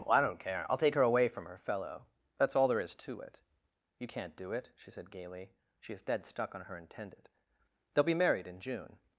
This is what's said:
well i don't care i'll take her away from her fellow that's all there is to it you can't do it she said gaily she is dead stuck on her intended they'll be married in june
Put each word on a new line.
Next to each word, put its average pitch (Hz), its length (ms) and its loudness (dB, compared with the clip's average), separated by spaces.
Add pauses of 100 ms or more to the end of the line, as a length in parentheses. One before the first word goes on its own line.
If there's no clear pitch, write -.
well 113 120 6
i 139 40 8
don't 104 180 -2
care 92 300 -4
i'll 127 100 2
take 151 160 4
her 147 60 4
away 123 280 6
from 95 160 -8
her 92 140 -12
fellow 90 480 -4 (320)
that's 135 160 2
all 135 120 6
there 120 120 2
is 87 160 -4
to - 260 -10
it - 200 -16 (580)
you 123 100 -8
can't 95 280 -8
do 92 160 -8
it 120 240 -6
she - 140 -20
said 90 200 -12
gaily 90 420 -12 (280)
she - 120 -12
is 95 100 -10
dead 110 220 -2
stuck - 300 -8
on 95 80 -10
her 90 160 -12
intended 92 500 -14 (640)
they'll 147 120 6
be 165 100 2
married 147 340 2
in 90 120 -14
june 110 400 -8 (180)